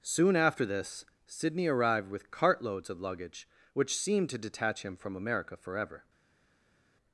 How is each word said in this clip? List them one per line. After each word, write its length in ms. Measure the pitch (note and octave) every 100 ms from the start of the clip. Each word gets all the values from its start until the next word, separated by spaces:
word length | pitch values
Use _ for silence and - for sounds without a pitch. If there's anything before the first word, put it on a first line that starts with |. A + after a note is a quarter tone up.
Soon 320 | - - F#3
after 300 | F3+ D#3+ -
this, 400 | A2 G2 - - - _ _
Sidney 400 | - D#3+ D#3+ E3+
arrived 420 | B2+ A#2 A2 G2
with 220 | G2 -
cartloads 580 | - F3 E3+ A#2 G2 F2
of 100 | F2
luggage, 480 | F#2+ F#2 F2 - - _ _
which 240 | C3+ C3+ -
seemed 340 | - G#3 F3
to 80 | A#2+
detach 460 | G#2+ - A2 G#2+
him 120 | G#2 F#2
from 200 | G#2 F#2+
America 400 | G#2+ A2 - F2
forever. 480 | - F#2+ G2 - _ _ _ _ _ _ _ _ _ _ _